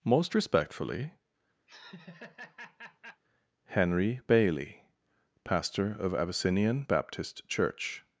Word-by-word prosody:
Most 145 +10 +3
respectfully, 215 -2 0 2.5
HENRY 95 +7 +1
BAILEY, 100 -11 +2 0.5
Pastor 100 +1 -1
of 95 -2 -2
Abyssinian 95 +9 +1
Baptist 140 - -3
Church. - - -2
105 Hz, 65 wpm, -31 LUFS, 90-120 Hz, 2.5 s, Most